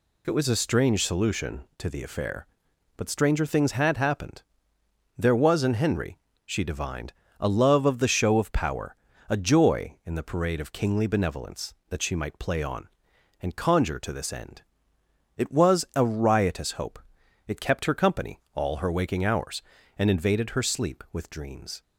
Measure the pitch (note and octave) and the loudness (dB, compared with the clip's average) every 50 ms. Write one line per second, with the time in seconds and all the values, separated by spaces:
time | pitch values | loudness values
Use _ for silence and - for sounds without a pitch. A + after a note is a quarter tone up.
0 | _ _ _ _ _ - A2 D3 D3 B2+ A#2 - - - A#2+ A#2 C3+ C3 A2 F2+ | _ _ _ _ _ -2 -2 0 2 2 0 0 0 2 2 4 4 4 4 2
1 | - - F2+ F2 A2 A2+ - - - A#1+ A1 C2+ - _ _ - - F2+ - C#2 | 0 0 0 0 0 0 0 -2 -6 -8 -8 -10 -14 _ _ -8 -8 -6 -6 -6
2 | B1+ - - - C#2 - - - - _ _ _ _ _ _ _ _ _ _ - | -10 -8 -8 -6 -6 -6 -8 -10 -14 _ _ _ _ _ _ _ _ _ _ -10
3 | - - - - D3 C#3+ D3+ D3+ D#3 D3 - D3+ C#3+ C3 - B2 D3 D#3+ D#3 A#2 | -8 -8 -2 0 2 2 4 2 0 0 2 2 2 2 2 2 0 0 2 0
4 | C#3 C#3+ C#3+ _ - - - - _ _ _ _ _ _ _ _ _ _ _ _ | 0 -2 -2 _ -8 -14 -14 -20 _ _ _ _ _ _ _ _ _ _ _ _
5 | _ _ _ - G2 B2 B2 A#2 C#3 D#3 E3+ D#3+ C3 B2+ A#2+ G#2+ D3+ E3 G#2+ D#2+ | _ _ _ 0 2 4 4 6 6 4 4 4 2 0 2 2 2 2 2 0
6 | A1+ G1+ - _ _ _ _ _ _ - - - F2 D2 D#2 C#2 D2 C2+ B1+ B1 | -4 -8 -12 _ _ _ _ _ _ -6 -4 -4 -2 -4 -4 -6 -6 -8 -8 -10
7 | A#1+ B1 _ _ _ _ _ _ - G#2 G2 G#2+ B2 C#3 C#3+ C#3+ C3+ C#3+ C3 A#2+ | -12 -12 _ _ _ _ _ _ -2 0 2 4 6 6 6 4 4 2 2 2
8 | B2+ A2+ - - A#2 G#2+ A2 A2 G#2 - - - - C#2+ C2 B1 G#1 - - _ | 0 0 2 2 2 4 4 4 2 0 -2 -2 -2 -2 -4 -6 -10 -12 -14 _
9 | _ _ _ _ _ - G#2+ G#2 F2+ G2 C#3 E3 E3 A2+ C#2+ A1+ G1+ - - _ | _ _ _ _ _ -4 -4 -2 2 4 6 6 6 6 4 2 -4 -10 -14 _
10 | _ E2+ E2 D#2+ D2 - - F2 E2+ E2+ E2+ D2+ D2+ - - - A2+ G2+ G2+ G#2 | _ -6 -6 -6 -6 -6 -4 -4 -2 -2 -4 -6 -8 -10 -6 -4 -2 0 0 0
11 | A2 G#2 G2+ G#2 F#2+ D#2+ C#2+ C#2 A#1+ - - - - - - _ _ _ F2+ E2+ | 0 0 2 0 0 0 -2 -6 -12 -12 -12 -12 -12 -12 -14 _ _ _ -8 -6
12 | - - F#2+ E2 D2+ D2+ - _ - - - - - C#3 B2+ G#2+ - _ _ _ | -4 -4 -2 -4 -4 -6 -8 _ -6 -4 -2 -2 -2 -4 -6 -8 -12 _ _ _
13 | _ _ _ _ _ _ _ _ - F2+ - - - E3 E3+ E3+ B2 E2+ C#2+ B1+ | _ _ _ _ _ _ _ _ -8 -8 -6 -2 2 4 4 4 4 2 -2 -6
14 | - - C#2 C2+ C#2 - - B1 A1+ - - - _ _ _ _ _ _ _ _ | -8 -8 -8 -8 -8 -8 -8 -10 -12 -14 -18 -20 _ _ _ _ _ _ _ _
15 | _ _ _ _ _ _ _ - A#2+ - - C#3+ E3+ F#3 F#3+ F3 - _ - C#3 | _ _ _ _ _ _ _ -6 -4 0 4 4 6 6 4 2 0 _ 0 0
16 | B2 A#2 A2 A2 A2+ A2 A2 A2 G2+ F2+ - - D2+ - - - C#2+ A1+ _ - | 0 2 2 2 4 4 4 4 4 2 0 -2 -8 -8 -6 -6 -8 -10 _ -16
17 | - _ _ _ _ _ _ _ _ - G#2 - - - C3+ - - - D3 - | -20 _ _ _ _ _ _ _ _ -8 -8 -6 -2 -2 -2 0 0 -4 0 2
18 | F#3+ G3 - - - - - _ _ _ _ D2 D2 C#2+ D2+ D2+ F2+ F2+ E2+ F2+ | 2 0 2 0 -6 -8 -10 _ _ _ _ -4 -2 -2 -2 -2 -2 0 0 0
19 | F#2 - G2 F#2 F#2 G#2 A2+ F2+ - - - - _ _ _ - _ _ _ - | -2 0 -2 -2 0 0 0 -2 -2 -6 -12 -14 _ _ _ -20 _ _ _ 0
20 | G2+ G#2 G2 E2+ - G2+ G2+ G#2+ A#2 - - C3 A#2+ - - - A#2 D#2+ B1 _ | 2 2 2 4 4 2 2 2 0 -2 -2 -2 -2 -2 -2 -2 -4 -6 -6 _
21 | - _ - E2+ - - - D#2 D2 C#2 C2 - - - - - _ _ _ | -18 _ -8 -8 -8 -8 -12 -12 -10 -10 -12 -14 -14 -14 -16 -16 _ _ _